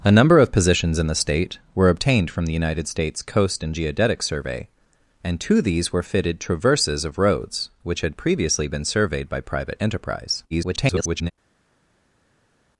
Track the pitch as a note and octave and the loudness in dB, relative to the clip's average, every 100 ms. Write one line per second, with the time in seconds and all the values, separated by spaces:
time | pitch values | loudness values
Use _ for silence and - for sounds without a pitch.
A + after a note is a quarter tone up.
0 | G2+ G#2 D3 E3 A#2+ A2 F2 F2 E2+ D#2+ | 6 6 8 8 6 4 4 2 2 0
1 | D#2+ D#2+ - D2+ F2+ - _ - F#2 E2+ | 0 -2 0 0 -2 -8 _ 4 4 4
2 | C#3 B2 E2 - E2 D#2+ D#2+ D#2 D#2 - | 2 2 2 -2 -2 0 0 -2 -4 -4
3 | D#2 - - A2 F#2+ - D#2+ D#2 D#2 D2+ | -4 -4 -2 0 0 0 -6 -2 -4 0
4 | A2+ F#2+ - D2+ C2+ B1 - _ _ _ | 0 0 -4 -6 -6 -10 -12 _ _ _
5 | _ _ F2+ E2+ - A3 A#2 E2+ E2+ F2+ | _ _ -6 -6 0 0 2 -2 -2 -4
6 | - G2+ E2+ E2+ - E2+ A#2 D3 - D2 | -2 -2 -2 -6 -6 -2 0 0 -2 -4
7 | D#2 C#2+ G2+ D2 G1+ - - _ - F2 | -6 0 0 0 -4 -10 -12 _ -8 -4
8 | E2 - D#3+ F3+ D#2+ - D2 D2 D2 G#2+ | -4 -4 -4 -2 0 -2 -2 -4 -2 0
9 | G2+ D2 C#2 C#2 - C#2 C2 - G#2+ G2 | 0 -2 -4 -8 -6 -6 -6 -4 -4 -4
10 | - G1+ - - _ E2 F2+ - C3+ E2 | -6 -8 -6 -8 _ -2 -2 0 0 0
11 | E2 E2+ E2+ _ _ _ _ _ _ _ | -4 -4 -6 _ _ _ _ _ _ _
12 | _ _ _ _ _ _ _ | _ _ _ _ _ _ _